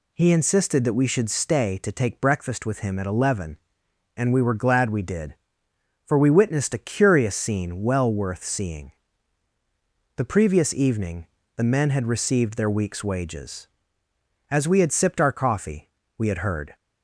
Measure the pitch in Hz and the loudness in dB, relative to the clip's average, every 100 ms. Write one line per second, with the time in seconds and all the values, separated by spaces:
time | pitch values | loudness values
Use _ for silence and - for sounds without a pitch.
0 | _ - 175 170 - 196 180 147 120 110 | _ 2 4 4 4 0 2 0 2 0
1 | 135 - 110 - - 151 107 95 - - | 0 0 -2 -4 0 0 0 -2 -6 -2
2 | 123 - 135 143 - 117 110 104 101 95 | -4 0 0 0 -4 -8 -6 -6 -6 -4
3 | 98 110 135 110 80 76 _ _ _ _ | -2 0 0 0 -6 -12 _ _ _ _
4 | _ - 123 127 120 107 123 127 123 107 | _ -4 0 2 2 0 2 2 2 -2
5 | 92 87 78 - _ _ _ _ _ _ | -4 -6 -8 -14 _ _ _ _ _ _
6 | - 147 147 160 214 151 - 117 - - | -2 2 6 6 4 -2 -4 -6 -8 4
7 | 208 165 110 - - 101 87 87 110 135 | 6 6 2 -4 -4 -4 -4 -4 0 2
8 | 123 104 95 90 - - 92 78 71 _ | 0 0 -4 -6 -8 -6 -6 -8 -14 _
9 | _ _ _ _ _ _ _ _ _ _ | _ _ _ _ _ _ _ _ _ _
10 | _ - 123 202 220 185 156 - 135 110 | _ -8 0 2 4 4 0 0 0 0
11 | 87 85 80 _ _ - 117 135 147 135 | -4 -8 -14 _ _ -2 0 2 0 0
12 | 117 117 - 127 117 113 110 104 104 - | -2 -2 0 0 0 0 0 0 -2 -4
13 | 101 92 82 76 60 - - _ _ _ | -4 -4 -6 -10 -14 -16 -20 _ _ _
14 | _ _ _ _ _ 143 147 196 170 - | _ _ _ _ _ -2 2 2 4 2
15 | 185 - 143 - 127 104 - 76 _ _ | 0 2 0 2 -2 -2 -6 -14 _ _
16 | _ - 110 90 104 80 71 - _ _ | _ -4 -2 -2 -4 -4 -8 -16 _ _